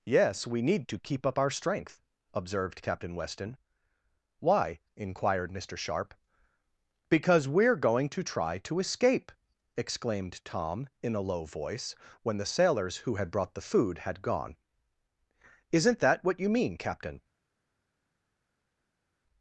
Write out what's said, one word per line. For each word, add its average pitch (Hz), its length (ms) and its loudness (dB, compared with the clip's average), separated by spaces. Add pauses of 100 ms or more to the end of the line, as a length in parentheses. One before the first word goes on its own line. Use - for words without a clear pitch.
"Yes, 127 400 2
we 117 160 0
need 156 240 2
to 107 120 -4
keep - 280 -2
up 131 120 0
our 139 120 2
strength," - 500 -4 (320)
observed 92 500 -2
Captain 90 340 -4
Weston. 85 420 -8 (800)
"Why?" 139 420 2 (160)
inquired 95 560 -2
Mister 92 240 -10
Sharp. 87 380 -4 (960)
"Because 160 400 4
we're 214 260 4
going 127 400 2
to 185 80 -4
try 87 360 -2
to 165 200 -4
escape!" 247 500 2 (460)
exclaimed 101 680 -4
Tom 92 420 -4 (140)
in 120 120 -2
a 101 120 -2
low 87 180 -2
voice, 80 520 -8 (260)
when 107 160 -2
the 101 80 -4
sailors 120 580 0
who 117 120 -2
had 95 140 -4
brought 95 260 -2
the - 120 -10
food 104 300 2
had 95 240 -8
gone. 82 340 -4 (1120)
"Isn't 175 300 4
that 139 240 6
what 180 160 2
you 190 80 0
mean, 208 300 2
captain?" 78 420 -6 (2250)